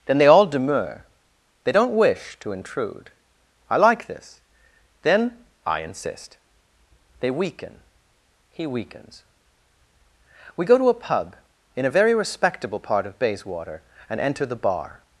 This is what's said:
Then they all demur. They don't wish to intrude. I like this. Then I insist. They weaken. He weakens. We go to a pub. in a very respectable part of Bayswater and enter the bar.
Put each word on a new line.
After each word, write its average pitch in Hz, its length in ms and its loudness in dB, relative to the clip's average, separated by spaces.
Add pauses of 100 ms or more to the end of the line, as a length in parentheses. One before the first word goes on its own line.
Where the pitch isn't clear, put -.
Then 139 120 2
they 143 100 8
all 175 180 10
demur. 135 600 -4 (580)
They 127 80 -2
don't 240 240 2
wish 185 440 0
to 107 120 -8
intrude. 95 600 -8 (580)
I 117 80 0
like 220 300 4
this. - 320 -16 (640)
Then 220 300 2 (320)
I 80 160 -4
insist. - 560 -12 (840)
They 127 120 -4
weaken. 160 440 -8 (760)
He 170 140 -10
weakens. - 580 -10 (1300)
We 170 80 -4
go 240 120 6
to 254 120 2
a 233 40 2
pub. 101 420 -4 (400)
in 131 100 -4
a 135 40 0
very 208 240 2
respectable 175 640 -4
part 98 260 -2
of 98 120 -14
Bayswater 87 640 -6 (280)
and 113 100 -6
enter 139 260 -4
the 123 100 -8
bar. 90 460 -4 (180)